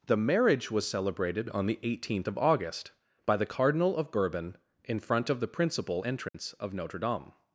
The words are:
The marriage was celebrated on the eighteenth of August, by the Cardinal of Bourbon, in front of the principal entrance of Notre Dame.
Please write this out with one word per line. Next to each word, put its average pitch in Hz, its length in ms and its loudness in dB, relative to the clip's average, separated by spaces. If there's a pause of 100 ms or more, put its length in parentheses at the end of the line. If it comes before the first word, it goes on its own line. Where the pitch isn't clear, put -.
The 113 100 6
marriage 147 540 4
was 107 180 0
celebrated 98 600 0
on 98 160 0
the 110 160 0
eighteenth 113 440 -2
of 101 120 -4
August, 123 540 0 (340)
by 107 100 4
the 104 80 2
Cardinal 151 540 2
of 151 160 -4
Bourbon, 87 440 0 (280)
in 107 160 -2
front 117 280 0
of 127 120 0
the 110 80 -2
principal 110 560 -2
entrance - 520 -6
of 98 200 -8
Notre 87 240 -6
Dame. 85 340 -4 (220)